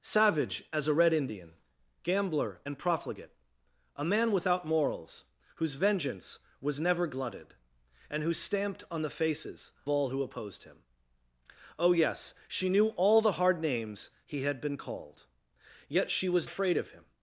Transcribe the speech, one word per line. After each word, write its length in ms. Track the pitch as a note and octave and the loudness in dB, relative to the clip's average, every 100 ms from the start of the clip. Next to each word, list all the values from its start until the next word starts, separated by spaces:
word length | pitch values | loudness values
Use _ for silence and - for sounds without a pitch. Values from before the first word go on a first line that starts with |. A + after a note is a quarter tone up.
Savage 600 | - G#3+ G#3+ D#3+ A#2 - - | 2 4 4 4 -2 -4 -4
as 140 | D#3 D3 | -2 2
a 80 | |
Red 180 | D3+ E3+ | 4 4
Indian, 400 | D#3+ C3 G2+ E2+ E2 _ _ _ _ | 4 -2 -6 -12 -20 _ _ _ _
gambler 580 | - G3 G3 D#3 A2+ F#2 | -2 0 0 0 -2 -4
and 140 | C#3+ C#3 | -10 -2
profligate, 540 | F3 E3 C3+ G2+ E2 _ _ _ _ _ _ - | 0 0 -2 -8 -12 _ _ _ _ _ _ -6
a 80 | |
man 260 | D#3+ G#3 A#3 | -2 0 2
without 340 | G3 F#3 F3+ | 0 2 0
morals, 600 | D#3+ D#3+ C#3 G2 E2 - - _ _ - | 0 0 0 -2 -10 -16 -16 _ _ -6
whose 180 | D#3+ | -4
vengeance 640 | C3+ G3 G3+ C#3 G2 - - _ _ | 0 0 2 -2 -4 -8 -10 _ _
was 180 | C#3+ C#3+ | -4 0
never 260 | E3+ E3+ E3+ | 0 0 0
glutted 460 | C3 B2+ F#2+ D#2+ - _ _ _ _ - | -2 -6 -8 -16 -20 _ _ _ _ -8
and 140 | D3+ | -4
who 100 | D#3 | 0
stamped 520 | E3 - G3 G3+ - - | 0 0 0 -2 -6 -8
on 100 | E3 | -6
the 80 | D3+ | -6
faces 600 | - D#3+ D3 G#2+ F2 - _ - | -2 -2 -2 -4 -8 -16 _ -2
all 200 | C#3+ C3+ | 0 0
who 140 | C3+ | -2
opposed 400 | C3 B2+ G#2 - | -6 -6 -10 -10
him 160 | - - _ _ _ _ _ _ - - - - | -14 -18 _ _ _ _ _ _ -20 -20 -20 2
oh, 120 | F3 | 4
yes, 420 | F3 C3+ G2 - - - | 4 4 2 -4 -6 -4
she 220 | - F#3 | 0 2
knew 240 | F#3+ G#3+ | 4 2
all 260 | G#3+ F#3+ A3 | 4 6 6
the 180 | G#3+ D3+ | 4 2
hard 200 | F3+ E3+ | 2 2
names 520 | D#3 A#2+ A2 G#2 - _ | 0 -2 -4 -8 -10 _
he 180 | _ D3 | _ -4
had 180 | C#3 C#3 | -2 -2
been 160 | D3 C#3+ | -6 -6
called. 480 | - G2+ D2+ - - _ _ _ - - - | -6 -8 -10 -20 -20 _ _ _ -20 -20 -4
Yet 220 | D#3+ - | -2 0
she 180 | - F#3 | 0 2
was 180 | F3 | 2
afraid 340 | C#3 - F#3+ D#3+ | 0 0 2 0
of 140 | G#2+ | -2
him. 120 | F2 D#2+ _ | -14 -20 _